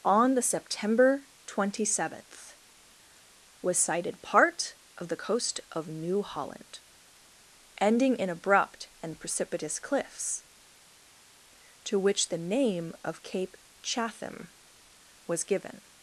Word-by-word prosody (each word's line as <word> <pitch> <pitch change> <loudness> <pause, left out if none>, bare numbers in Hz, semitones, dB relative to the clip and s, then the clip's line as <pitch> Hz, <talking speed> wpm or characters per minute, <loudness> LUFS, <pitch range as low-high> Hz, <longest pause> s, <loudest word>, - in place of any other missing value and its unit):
On 225 +7 +6
the 250 - +3
September 255 +4 +3 0.2
twenty 210 +1 +1
seventh 160 -4 -7 1.1
was 180 -1 0
sighted 175 0 +2
part 335 +2 +4 0.2
of 175 -2 -10
the 165 - -3
coast 235 +8 -1
of 160 -1 -7
New 165 +5 -2
Holland, - - -10 1.0
ending 235 +6 +5
in 190 -2 -2
abrupt 190 +4 +2
and 160 -2 -10
precipitous 155 -3 -3
cliffs, 275 -1 -3 1.4
to 205 - 0
which 200 +1 +3
the 175 - -4
name 175 -2 -1
of 160 0 -7
Cape 185 -1 -6 0.3
Chatham 230 -3 -5 0.8
was 170 -1 -1
given. 195 +1 -4
200 Hz, 110 wpm, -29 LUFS, 170-230 Hz, 1.4 s, On